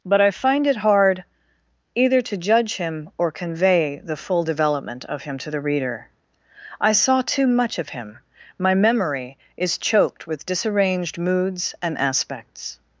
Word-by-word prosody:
But 200 +2 +3
I 200 0 +6
find 270 +7 +1
it 280 -3 +2
hard 200 -3 +4 0.7
either 255 +1 +3
to 205 -7 -6
judge 225 +1 +3
him 160 -4 -6
or 170 - +2
convey 165 -3 0
the 155 -2 -5
full 175 +1 -1
development 150 -5 -2
of 145 -1 -7
him 140 -2 -7
to 145 +3 -9
the 150 -1 -3
reader. 140 -5 -3 0.7
I 215 +1 +4
saw 260 +5 +5
too 270 +2 0
much 245 -2 +1
of 165 -4 -5
him; 115 -4 -10 0.4
my 190 0 +2
memory 180 - +1 0.2
is 180 -1 -1
choked 215 -2 +1
with 155 -1 -7
disarranged 185 -2 0
moods 185 +1 -1
and 165 -3 -3
aspects. 135 - -3
180 Hz, 155 wpm, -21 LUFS, 150-210 Hz, 0.7 s, I